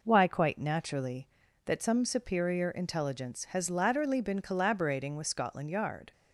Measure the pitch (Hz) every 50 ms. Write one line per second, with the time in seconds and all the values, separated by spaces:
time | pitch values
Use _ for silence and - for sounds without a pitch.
0 | _ 226 226 202 185 175 - - 170 147 - - 135 151 151 165 - - 147 139
1 | 131 127 123 127 135 _ _ _ _ _ _ _ _ - - - - 226 226 240
2 | 247 - - 247 - - 190 175 175 175 180 175 175 180 - - 185 165 - 165
3 | 147 139 131 127 131 123 117 - - - - 185 175 180 175 175 185 220 247 294
4 | 302 277 262 262 208 202 196 196 - - 190 185 185 208 233 190 170 147 139 135
5 | 131 143 147 151 151 - - - 127 113 - - 143 151 170 208 214 151 - -
6 | - - _ _ _ _